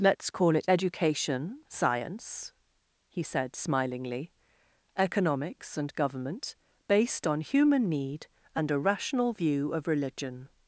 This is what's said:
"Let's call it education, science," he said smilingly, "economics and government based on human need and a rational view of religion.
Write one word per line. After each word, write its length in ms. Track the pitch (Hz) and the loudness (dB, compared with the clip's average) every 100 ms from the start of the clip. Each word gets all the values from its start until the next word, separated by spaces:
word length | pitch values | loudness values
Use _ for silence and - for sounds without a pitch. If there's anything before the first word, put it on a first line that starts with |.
"Let's 280 | 190 - - | 4 2 -4
call 240 | - 175 | 2 4
it 100 | 160 - | 4 4
education, 920 | 180 185 - 156 156 - 131 160 277 _ | 2 2 0 0 0 -2 -2 -4 -10 _
science," 840 | - 135 120 120 214 - - - _ _ _ _ _ _ | 0 0 0 -4 -10 -12 -14 -16 _ _ _ _ _ _
he 140 | - | -6
said 340 | - 151 131 | -2 -2 -4
smilingly, 760 | - - 135 131 123 127 123 165 _ _ _ _ _ _ - | -6 0 0 0 -4 -6 -6 -8 _ _ _ _ _ _ -2
"economics 800 | 190 208 175 139 156 - - - | 0 2 2 2 -2 -8 -10 -6
and 160 | 143 | -4
government 640 | - 143 131 127 208 - - _ _ - | 0 -2 0 -6 -6 -10 -12 _ _ 2
based 400 | 202 233 - 160 | 2 2 -2 -2
on 140 | 151 | -2
human 460 | 160 277 294 277 208 | 2 4 6 4 2
need 380 | 147 135 147 - _ _ | 0 -2 -6 -12 _ _
and 160 | - 151 | -4 0
a 80 | 143 | 2
rational 520 | 170 202 - 254 240 | 2 0 -2 0 0
view 440 | 220 165 143 147 | 0 0 0 0
of 160 | 160 160 | -2 -2
religion. 600 | 151 135 - 135 127 131 _ | -2 -2 -6 -10 -10 -16 _